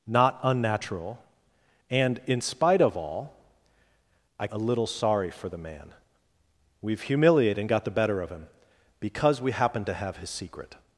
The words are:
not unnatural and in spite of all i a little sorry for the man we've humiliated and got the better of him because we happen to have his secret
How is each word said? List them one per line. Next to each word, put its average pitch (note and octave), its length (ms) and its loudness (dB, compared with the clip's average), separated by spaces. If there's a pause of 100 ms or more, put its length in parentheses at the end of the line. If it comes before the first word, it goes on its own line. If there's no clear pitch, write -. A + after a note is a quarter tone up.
not B2 360 4
unnatural A2 760 -2 (680)
and B2+ 360 0
in B2+ 140 0
spite F3+ 420 2
of A2 140 4
all F2 380 -8 (1040)
i G#2 120 -4
a G#2+ 80 -6
little A2+ 280 0
sorry G#2 440 0
for - 180 -12
the F2 80 -10
man D#2+ 380 -14 (880)
we've G#2+ 200 -4
humiliated C#3 560 4
and G#2 120 -4
got A2 160 2
the A2+ 60 -2
better G#2 300 0
of E2+ 100 -8
him E2 180 -14 (500)
because C3+ 420 0
we B2+ 120 -2
happen A#2 320 0
to G2 80 -2
have F#2 240 -6
his F2+ 120 -14
secret - 500 -12 (180)